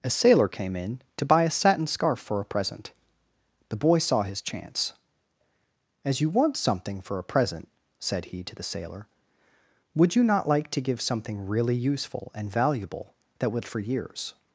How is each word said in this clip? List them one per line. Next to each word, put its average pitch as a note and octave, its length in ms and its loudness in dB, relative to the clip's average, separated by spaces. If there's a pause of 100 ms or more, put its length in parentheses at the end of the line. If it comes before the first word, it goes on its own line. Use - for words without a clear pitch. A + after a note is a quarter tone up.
A C3 60 -2
sailor E3+ 380 6
came F#2 280 -4
in F#2+ 260 -6 (160)
to - 80 -2
buy D#3+ 180 4
a E3 80 2
satin F#3 340 2
scarf D#3 340 0
for G#2 200 -2
a G2+ 60 -4
present. - 460 -6 (760)
The A#2 60 -4
boy D#3+ 240 4
saw A#2+ 240 0
his G2 180 -6
chance. - 520 -8 (1080)
"As C#3 160 -2
you D#3 100 2
want C4 280 2
something G2 440 -2
for F#2+ 180 -6
a F2+ 40 -8
present," G2+ 440 0 (320)
said F2+ 260 -4
he F2+ 180 -8
to - 120 -12
the - 80 -12
sailor, E2+ 440 -10 (840)
"would E3+ 220 6
you B3 100 6
not G#3 240 2
like D3 220 2
to - 100 0
give B2+ 220 -2
something G#2+ 440 -4
really A#2 300 2
useful C3+ 580 -4
and G#2 160 -6
valuable A#2 640 -2 (260)
that A#2+ 120 2
would A#2 140 -4
for - 140 -6
years?" A2 540 -6 (220)